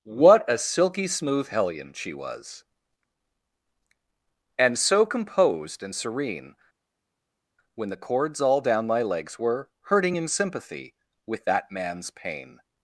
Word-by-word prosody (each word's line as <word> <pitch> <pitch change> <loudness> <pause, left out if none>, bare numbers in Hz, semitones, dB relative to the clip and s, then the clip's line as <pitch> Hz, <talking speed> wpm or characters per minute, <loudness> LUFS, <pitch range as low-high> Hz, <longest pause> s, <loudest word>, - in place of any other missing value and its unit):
What 115 - +7
a 120 - +3
silky 185 - +1
smooth 140 -6 -2
hellion 80 -9 -3
she - - -8
was; 70 -1 -12 1.9
and 125 -1 +4
so 205 +3 +5
composed 190 - 0
and 95 0 -9
serene, 115 - -6 1.2
when 110 -3 -7
the 95 - -8
cords 145 +4 -3
all 135 +1 +4
down 115 -4 +1
my 115 +1 +1
legs 80 -7 -5
were 120 +4 -3
hurting 180 -3 +2
in 165 -1 -4
sympathy 170 - -4 0.3
with - - -8
that - - 0
man's 90 -2 -7
pain. 60 -1 -11
120 Hz, 125 wpm, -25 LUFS, -, 1.9 s, What